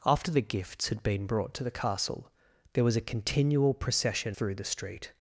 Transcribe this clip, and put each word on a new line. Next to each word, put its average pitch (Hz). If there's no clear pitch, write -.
After 147
the 143
gifts -
had 110
been 101
brought 107
to -
the 123
castle, -
there 127
was 120
a 117
continual 139
procession -
through 101
the 95
street. -